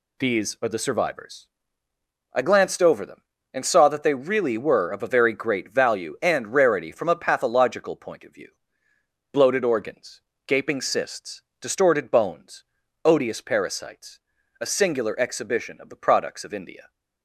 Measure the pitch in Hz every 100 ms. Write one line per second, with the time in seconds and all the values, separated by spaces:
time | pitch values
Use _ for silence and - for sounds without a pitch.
0 | _ _ 131 117 101 - 113 110 - 107
1 | 80 - - - _ _ _ _ _ _
2 | _ _ _ 120 135 196 185 - 175 113
3 | 92 - _ _ _ 131 127 180 147 147
4 | 156 135 147 214 160 110 143 120 87 101
5 | 110 127 117 107 113 101 - 131 127 104
6 | 82 73 175 151 104 139 131 98 80 -
7 | 160 165 - 147 123 123 123 104 - 80
8 | - 82 - - - _ _ _ _ _
9 | _ _ _ 143 131 127 120 110 - -
10 | - - _ _ - 135 139 139 - 117
11 | - - - - _ _ 123 - 185 147
12 | 123 123 98 73 _ - _ _ _ _
13 | 160 156 120 104 - 113 82 - - -
14 | - _ _ _ _ _ 120 - 196 131
15 | 107 - 123 - 110 117 - 80 82 -
16 | - 113 71 - 87 98 - - _ _
17 | _ _